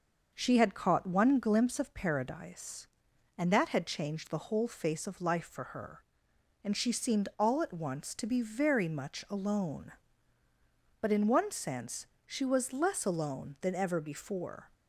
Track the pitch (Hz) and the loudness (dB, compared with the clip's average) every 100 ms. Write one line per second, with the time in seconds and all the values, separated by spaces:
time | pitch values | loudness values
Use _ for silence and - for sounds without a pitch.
0 | _ _ _ - - 247 220 - 196 165 | _ _ _ -4 4 6 6 4 2 2
1 | 190 180 240 277 220 214 247 - 269 - | 2 4 6 6 4 4 4 0 -6 -2
2 | 180 143 127 165 170 180 - - - _ | 0 0 -2 -8 -12 -14 -14 -14 -18 _
3 | _ _ _ - 175 208 320 190 175 - | _ _ _ -2 4 4 4 0 0 -4
4 | 151 156 - 156 - 214 233 - 165 156 | -4 -4 -4 -6 -2 0 0 -2 -2 -2
5 | - 180 175 170 - - 127 127 - - | -6 -2 0 0 -2 -12 -10 -10 -12 -16
6 | _ _ _ _ _ _ 202 208 247 - | _ _ _ _ _ _ -6 -2 -2 -2
7 | - 214 196 - 214 277 330 170 151 139 | 0 0 0 2 2 2 -2 -4 -6 -6
8 | - - 220 247 220 220 302 269 170 151 | -8 -8 -2 -2 -2 0 2 2 2 -2
9 | 139 - - 202 196 208 175 139 - - | -6 -10 -8 -4 0 0 -2 -6 -12 -20
10 | _ _ _ _ _ _ _ _ _ _ | _ _ _ _ _ _ _ _ _ _
11 | 214 208 208 277 415 - - 127 120 - | 0 2 4 4 2 -6 -6 -6 -8 -12
12 | - _ _ - 262 262 247 262 359 392 | -14 _ _ -4 0 0 0 -2 -2 0
13 | 202 170 147 135 143 143 185 185 190 175 | -2 -2 -4 -6 -10 -4 -4 -2 -2 -2
14 | 151 143 - 190 160 - - _ | -4 -12 -8 -6 -6 -10 -18 _